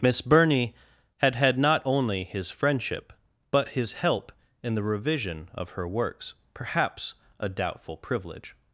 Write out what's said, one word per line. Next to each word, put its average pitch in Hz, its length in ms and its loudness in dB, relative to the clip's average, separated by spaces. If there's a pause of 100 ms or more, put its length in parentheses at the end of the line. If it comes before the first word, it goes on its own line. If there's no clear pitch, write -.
Miss 123 200 4
Burney 139 540 4 (420)
had 131 180 2
had 127 240 4
not 151 240 4
only 123 400 0
his 95 260 -6
friendship 135 600 -2 (380)
but 139 200 2
his 120 240 -2
help - 380 -2 (300)
in 117 120 -2
the 107 80 0
revision 104 720 -2
of 90 160 -8
her 87 180 -6
works, 104 460 -6 (200)
perhaps - 600 -6 (240)
a 104 100 -4
doubtful 95 480 -6
privilege. - 580 -8 (200)